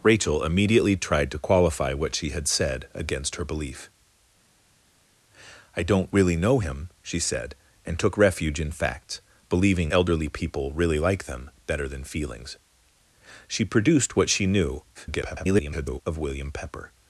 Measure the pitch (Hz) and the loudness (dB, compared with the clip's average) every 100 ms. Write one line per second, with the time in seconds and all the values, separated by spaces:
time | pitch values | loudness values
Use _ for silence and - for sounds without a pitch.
0 | 110 113 - 76 80 87 101 113 101 95 | 6 4 2 0 0 2 4 4 4 2
1 | - 78 67 73 - 92 87 - 69 69 | 0 0 0 -4 2 4 4 2 -4 -2
2 | 76 - 76 71 71 - 76 65 - - | -4 -4 -4 -4 -2 -2 -2 -4 -10 -10
3 | 80 69 71 - 76 78 71 64 - _ | -6 -4 -6 -8 -6 -6 -6 -10 -18 _
4 | _ _ _ _ _ _ _ _ _ _ | _ _ _ _ _ _ _ _ _ _
5 | _ _ _ - - - - - 90 98 | _ _ _ -20 -20 -20 -10 -6 2 2
6 | 87 98 92 82 101 135 90 67 82 _ | 4 4 4 4 2 2 0 -6 -10 _
7 | - 87 - 65 58 - _ _ - 82 | -8 -4 -2 -4 -8 -14 _ _ -8 -2
8 | 107 104 101 - 78 73 76 - 67 64 | 0 6 4 4 -4 -2 -6 -2 -4 -4
9 | - - _ _ _ 90 98 90 80 92 | -12 -16 _ _ _ 2 4 2 2 2
10 | 90 82 76 - 73 73 69 76 85 78 | 2 0 -2 -4 -6 -4 -6 0 0 2
11 | 85 98 - 64 67 _ - 76 69 69 | 0 -2 -6 -12 -12 _ -6 -4 -4 -8
12 | 69 80 71 57 60 - _ _ _ _ | -8 -6 -6 -10 -16 -18 _ _ _ _
13 | _ _ - - - - 107 117 113 156 | _ _ -20 -20 -10 -4 2 4 4 4
14 | - - 87 - 95 101 73 67 _ - | 2 2 2 2 2 2 0 -4 _ -18
15 | - - - 69 92 101 71 76 67 65 | -8 -6 -6 -4 2 2 2 -6 -6 -6
16 | - 80 73 67 69 - - - 50 _ | -6 -4 -6 -6 -8 -8 -10 -12 -16 _